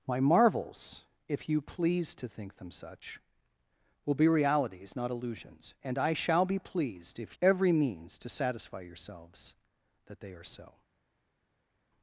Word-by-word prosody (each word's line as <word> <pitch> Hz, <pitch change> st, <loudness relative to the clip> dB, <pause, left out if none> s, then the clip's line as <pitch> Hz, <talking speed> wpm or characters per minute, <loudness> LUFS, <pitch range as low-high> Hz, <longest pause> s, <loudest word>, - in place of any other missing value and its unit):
My 125 Hz, -1 st, -1 dB
marvels, 170 Hz, -, +3 dB, 0.2 s
if -, -, -4 dB
you 155 Hz, -1 st, +2 dB
please 170 Hz, +2 st, -1 dB
to 125 Hz, -, -7 dB
think 100 Hz, -3 st, -13 dB
them 90 Hz, -, -14 dB
such, -, -, -11 dB, 0.9 s
will 145 Hz, -, +1 dB
be 155 Hz, +3 st, +6 dB
realities, 140 Hz, -, +2 dB
not 125 Hz, 0 st, -3 dB
illusions; 120 Hz, -2 st, -8 dB
and 130 Hz, -1 st, -4 dB
I 155 Hz, +4 st, +2 dB
shall 165 Hz, +3 st, +3 dB
be 195 Hz, +1 st, -1 dB
pleased 120 Hz, -, -5 dB
if 115 Hz, -, -11 dB
every 185 Hz, -1 st, +6 dB
means 115 Hz, -, 0 dB
to 120 Hz, -, -10 dB
satisfy 125 Hz, -7 st, -3 dB
yourselves 85 Hz, -1 st, -12 dB, 0.5 s
that -, -, -16 dB
they 100 Hz, -2 st, -12 dB
are 85 Hz, -1 st, -17 dB
so. -, -, -10 dB
130 Hz, 145 wpm, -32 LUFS, 100-160 Hz, 0.9 s, be